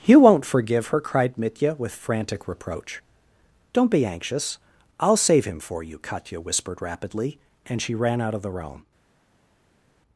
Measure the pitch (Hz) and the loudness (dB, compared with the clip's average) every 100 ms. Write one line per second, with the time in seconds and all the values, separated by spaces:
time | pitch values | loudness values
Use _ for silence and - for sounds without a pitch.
0 | - 277 247 170 - 131 110 117 110 - | 8 10 10 6 2 -2 0 -2 0 -4
1 | - 135 123 123 113 - 147 151 117 - | -2 0 0 -2 -6 -2 -2 -2 -8 -8
2 | - 110 98 104 - 87 - 82 - - | -4 -4 -4 -8 -8 -10 -10 -10 -12 -18
3 | _ _ _ _ _ _ _ 247 247 180 | _ _ _ _ _ _ _ 0 2 2
4 | 110 85 - 131 - - _ _ _ - | 0 -4 -6 -6 -6 -10 _ _ _ -2
5 | 175 214 - 156 107 80 - 85 82 78 | 2 2 4 4 2 -10 -10 -10 -10 -14
6 | - 92 - 87 82 - - 90 87 85 | -10 -12 -10 -12 -6 -6 -6 -10 -10 -8
7 | 92 107 131 - _ _ - 117 - 113 | -8 -6 -6 -8 _ _ -8 -6 -4 -2
8 | 120 120 113 110 98 92 76 69 _ _ | -2 -2 -4 -6 -8 -10 -12 -16 _ _
9 | _ _ _ _ _ _ _ _ _ _ | _ _ _ _ _ _ _ _ _ _
10 | _ | _